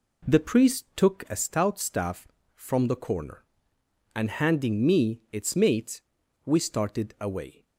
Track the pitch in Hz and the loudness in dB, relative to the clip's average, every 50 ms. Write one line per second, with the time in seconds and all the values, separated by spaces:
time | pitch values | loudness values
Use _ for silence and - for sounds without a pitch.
0 | _ _ _ _ - - 135 156 - - - 240 262 254 262 - - _ _ - | _ _ _ _ 0 4 4 4 4 4 4 6 6 6 2 -2 -10 _ _ 2
1 | 190 190 190 _ - - - - - - - 160 180 202 196 - - - - 104 | 2 2 2 _ -12 -10 -6 -6 -6 -4 -2 -2 -2 -2 -2 -4 -8 -4 -4 -4
2 | 90 87 90 - - _ _ _ _ _ _ _ - - 135 127 127 120 127 - | -4 -4 -6 -8 -14 _ _ _ _ _ _ _ -8 -2 0 0 0 0 -2 -4
3 | - - 107 85 76 65 - - _ _ _ _ _ _ _ _ _ _ _ _ | -4 -4 -4 -4 -4 -10 -14 -18 _ _ _ _ _ _ _ _ _ _ _ _
4 | _ _ _ 110 113 110 - - 151 156 165 147 131 117 107 104 117 151 196 175 | _ _ _ -4 -4 -4 -2 0 0 0 2 0 0 -2 0 2 2 4 4 4
5 | 120 110 113 - _ _ - 104 - - - 175 214 208 120 110 113 - - - | 2 2 -2 -6 _ _ -10 -8 -6 -4 0 2 2 2 2 0 -4 -8 -16 -16
6 | _ _ _ _ _ _ _ _ _ 135 147 170 - - - 117 107 101 _ 117 | _ _ _ _ _ _ _ _ _ 0 0 0 0 -2 -2 -2 -2 -2 _ -6
7 | 107 104 - _ 104 101 95 92 71 65 _ _ _ _ _ | -8 -8 -10 _ -8 -6 -6 -6 -10 -10 _ _ _ _ _